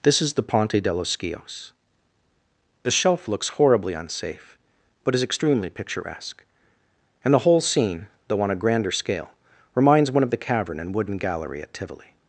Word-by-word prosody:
This 145 0 +6
is 150 -3 0
the - - 0
Ponte 110 -2 +1
dello - - -2
Schios. - - -6 1.1
The 125 - -2
shelf 180 +7 +3
looks - - -2
horribly 120 -10 +4
unsafe, 80 -1 -9 0.5
but 130 - 0
is 125 - +2
extremely 125 - 0
picturesque; - - -9 0.8
and 140 - +4
the 135 - +7
whole 170 +2 +6
scene, 100 - 0 0.2
though 105 -1 0
on 100 -1 +1
a 100 - 0
grander 110 -1 0
scale, - - -3 0.4
reminds 145 +2 +6
one 140 0 +3
of 125 - 0
the 115 - -1
cavern 105 - -3
and 90 +4 -8
wooden 100 -2 -2
gallery 80 -6 -5
at - - -16
Tivoli. - - -13
115 Hz, 165 wpm, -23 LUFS, 95-140 Hz, 1.1 s, the